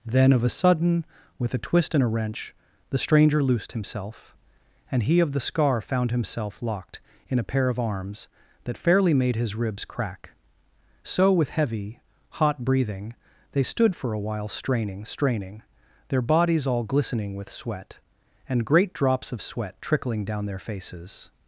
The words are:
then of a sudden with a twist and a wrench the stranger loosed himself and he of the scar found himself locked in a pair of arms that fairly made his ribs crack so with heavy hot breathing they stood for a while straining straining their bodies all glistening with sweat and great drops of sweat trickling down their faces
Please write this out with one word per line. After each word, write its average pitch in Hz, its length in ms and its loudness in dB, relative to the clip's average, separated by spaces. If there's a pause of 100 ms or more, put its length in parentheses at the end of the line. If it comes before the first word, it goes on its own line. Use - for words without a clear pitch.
then 131 280 6
of 117 100 4
a 123 60 2
sudden 170 560 2 (320)
with 120 160 -2
a 123 60 -2
twist - 340 0
and 143 100 4
a 123 40 2
wrench 110 460 -4 (360)
the 135 80 -2
stranger 151 460 4
loosed 127 300 0
himself 104 600 -8 (560)
and 123 120 0
he 160 160 4
of 156 140 2
the 139 60 0
scar 139 400 0
found 123 320 -2
himself 113 500 -4
locked 107 380 -6 (300)
in 127 100 0
a 113 60 -4
pair 131 240 0
of 123 100 -2
arms 101 480 -4 (380)
that 120 120 -6
fairly 180 360 4
made 127 220 2
his 110 200 -2
ribs 110 300 -4
crack - 460 -8 (720)
so 190 280 4
with 170 200 2
heavy 113 480 -2 (320)
hot 147 320 0
breathing 113 500 0 (380)
they 139 120 0
stood 214 320 2
for 117 180 -4
a 110 60 -2
while 107 280 -4
straining 107 580 -2
straining 110 580 -2 (440)
their 131 140 0
bodies 160 440 2
all 123 180 0
glistening 110 520 -2
with 98 140 -8
sweat - 500 -10 (480)
and 120 180 0
great 175 280 2
drops 131 380 0
of 117 100 -6
sweat 101 400 -6
trickling 117 440 -2
down 104 200 -2
their 98 140 -6
faces 92 720 -10 (180)